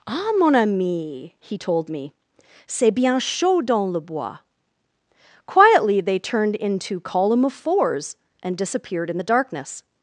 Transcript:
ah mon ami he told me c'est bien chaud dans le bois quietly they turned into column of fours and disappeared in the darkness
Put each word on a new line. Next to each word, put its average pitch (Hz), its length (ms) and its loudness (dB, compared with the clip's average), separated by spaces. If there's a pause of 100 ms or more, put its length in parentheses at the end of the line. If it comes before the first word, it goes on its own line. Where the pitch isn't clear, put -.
ah 359 300 -4
mon 320 180 4
ami 175 840 -2
he - 180 -10
told 165 320 -2
me 151 240 -8 (540)
c'est 226 240 2
bien 254 280 2
chaud 349 420 0
dans 214 300 0
le 175 80 -2
bois 151 400 -8 (1040)
quietly 381 560 6
they 190 160 -2
turned 208 380 -2
into 196 440 -4
column 208 440 2
of 269 100 0
fours 175 640 -2 (260)
and 185 160 -4
disappeared 185 520 -4
in 170 100 -4
the 180 60 -4
darkness 220 600 -4 (200)